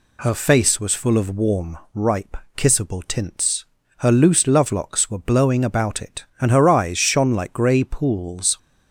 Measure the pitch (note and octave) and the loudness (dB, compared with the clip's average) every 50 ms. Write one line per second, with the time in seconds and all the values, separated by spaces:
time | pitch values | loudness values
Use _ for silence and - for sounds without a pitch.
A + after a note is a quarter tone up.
0 | _ _ _ - - A#2+ A2 - - - D3 C3 G#2+ - - - G#2+ G2 - - | _ _ _ -4 -2 -2 -2 -2 2 4 4 4 4 2 0 -2 -2 -4 -4 -2
1 | - B2 A2+ A2 G2+ G2 G2 G2+ A2 G#2+ G#2 F#2 E2+ E2 D#2+ D#2+ - _ _ G#2 | 0 0 2 2 0 -2 -4 -2 0 0 0 -2 -4 -8 -12 -14 -16 _ _ -2
2 | G#2 A2+ G#2+ G2 G2+ _ - - - - _ - - C#3 - - G#2 - F#2 F#2 | 0 0 0 0 -4 _ -12 -12 -12 -12 _ -4 0 0 0 0 -2 -6 -8 -10
3 | F2+ - - A#2+ G#2 - _ - - - - - - _ _ _ _ _ _ _ | -8 -6 -6 -6 -6 -8 _ -6 -4 -4 -4 -6 -10 _ _ _ _ _ _ _
4 | - B2 A#2+ B2 C#3+ F#3 E3+ - - C3+ C3+ D#3 C#3 - - F#2 - _ - - | 2 2 4 6 6 4 4 2 2 2 2 2 2 0 -2 -6 -6 _ -4 -4
5 | - - G#2+ F#2 - - A#2+ B2+ C#3 C3+ B2+ B2 B2+ A2+ - A#2+ A2 G#2 - - | -4 -4 -4 -8 -2 0 0 2 2 2 0 0 -2 -2 -2 -2 -4 -4 -6 -8
6 | - _ _ - - _ _ _ C3 A#2+ B2 C3+ C#3+ F3 E3 B2+ F#2+ E2+ F2+ - | -12 _ _ -18 -18 _ _ _ 0 2 4 4 6 6 4 4 2 -2 -4 -2
7 | - - - C#3+ C3+ C3 A#2+ G2 F2+ - _ - A#2 B2 C3 C3 B2+ _ - - | -2 0 0 0 0 0 0 -2 -4 -6 _ -2 0 2 2 2 0 _ -4 -4
8 | D3+ C#3 A2 F#2 F2+ F2 F2 F#2 F#2+ - - _ _ _ _ _ _ _ | -2 -2 -2 -2 -6 -10 -10 -4 -4 -4 -4 _ _ _ _ _ _ _